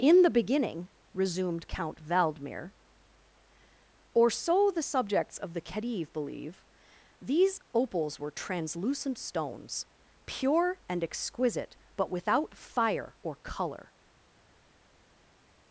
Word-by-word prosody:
In 340 Hz, +7 st, +10 dB
the 345 Hz, -, +7 dB
beginning," 230 Hz, -, +1 dB, 0.2 s
resumed 185 Hz, -3 st, -1 dB
Count 155 Hz, 0 st, -6 dB
Valdmir," 160 Hz, 0 st, 0 dB, 1.4 s
or 235 Hz, 0 st, +8 dB
so 385 Hz, -, +4 dB
the 335 Hz, -, 0 dB
subjects 255 Hz, -9 st, 0 dB
of 190 Hz, -5 st, -8 dB
the 170 Hz, -, -3 dB
Khedive 215 Hz, -5 st, -5 dB
believe, 155 Hz, +2 st, -7 dB, 0.6 s
these 380 Hz, +7 st, +3 dB
opals 180 Hz, -, +1 dB
were 145 Hz, +1 st, -6 dB
translucent 190 Hz, -, -3 dB
stones, -, -, -4 dB, 0.4 s
pure 340 Hz, +7 st, +2 dB
and 175 Hz, -1 st, -2 dB
exquisite, 240 Hz, +8 st, -1 dB, 0.2 s
but 195 Hz, -2 st, -1 dB
without 180 Hz, -, +1 dB
fire 230 Hz, -2 st, -1 dB
or -, -, -6 dB
color. -, -, -6 dB
200 Hz, 105 wpm, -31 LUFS, 170-270 Hz, 1.4 s, In